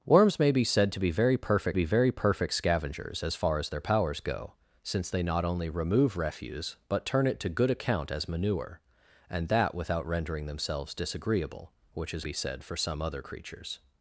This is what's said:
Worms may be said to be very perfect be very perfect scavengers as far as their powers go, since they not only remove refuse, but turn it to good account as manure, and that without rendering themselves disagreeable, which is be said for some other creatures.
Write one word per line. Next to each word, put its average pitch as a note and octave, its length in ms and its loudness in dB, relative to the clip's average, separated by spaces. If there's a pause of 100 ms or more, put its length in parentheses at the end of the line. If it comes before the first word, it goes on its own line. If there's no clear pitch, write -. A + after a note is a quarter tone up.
Worms F#3+ 360 6
may C#3+ 120 6
be C3 120 4
said G2+ 280 4
to - 80 -6
be F#2 120 4
very B2 260 4
perfect F#2+ 400 0
be F2+ 120 4
very A#2 260 4
perfect F#2 400 2
scavengers D#2+ 720 -2
as E2 120 -2
far D#2 240 0
as D2 100 -4
their D2+ 120 -4
powers F#2 380 0
go, - 360 -6 (280)
since - 260 -4
they F2+ 140 0
not E2+ 220 0
only F2 240 -2
remove F2 480 2
refuse, D2+ 580 -6 (140)
but G2 160 0
turn C3+ 220 2
it - 120 -2
to G2 100 -4
good A#2+ 220 2
account F2+ 400 -2
as D2 160 -4
manure, E2+ 540 -2 (480)
and E2+ 180 -2
that G#2+ 260 2
without E2+ 320 -2
rendering D#2+ 420 -2
themselves D2 460 -6
disagreeable, E2+ 800 -4 (220)
which F2 200 -6
is D#2 120 -8
be D2+ 120 -6
said - 280 -6
for - 140 -10
some D#2 240 -2
other D2 220 -4
creatures. - 560 -12 (220)